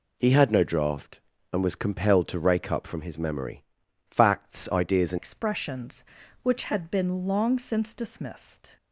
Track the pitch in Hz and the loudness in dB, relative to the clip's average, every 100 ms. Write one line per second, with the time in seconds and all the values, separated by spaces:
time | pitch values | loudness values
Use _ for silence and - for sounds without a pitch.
0 | _ _ 123 139 135 107 87 82 73 73 | _ _ 4 6 6 4 4 0 0 -4
1 | - - _ _ _ 90 92 - 104 87 | -10 -20 _ _ _ -2 -2 -2 -4 0
2 | 104 98 85 87 85 90 - 78 - 82 | 4 4 4 0 2 0 0 -6 -4 -10
3 | 82 78 80 73 64 52 _ _ _ _ | -8 -6 -4 -4 -8 -10 _ _ _ _
4 | _ - 110 101 _ - - 92 90 95 | _ 4 4 4 _ -2 0 0 2 2
5 | 87 87 - - 214 208 - 131 120 - | 2 -2 -8 -8 -6 -4 -6 -8 -12 -14
6 | - - - _ 254 247 - 208 165 196 | -18 -20 -20 _ -2 -2 -2 -6 -2 -2
7 | 180 185 185 196 233 254 - 220 214 - | -2 -2 -2 0 0 -2 -2 -4 -4 -8
8 | 233 - 131 - - - - - _ | -12 -8 -10 -10 -18 -20 -20 -20 _